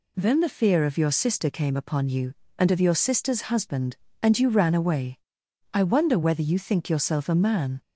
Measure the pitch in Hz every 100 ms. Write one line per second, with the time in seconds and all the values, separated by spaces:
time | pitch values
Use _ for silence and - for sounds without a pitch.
0 | _ - 196 294 330 - 214 170 147 143
1 | 151 - 247 - 151 - 147 135 - 143
2 | 135 131 127 - - - 180 180 180 165
3 | - 254 - 247 - 233 - 135 127 -
4 | - _ 220 220 254 214 165 170 170 151
5 | 127 127 _ _ _ _ _ 202 180 247
6 | 330 214 160 156 151 185 - 185 - 151
7 | - 151 143 165 214 214 131 131 _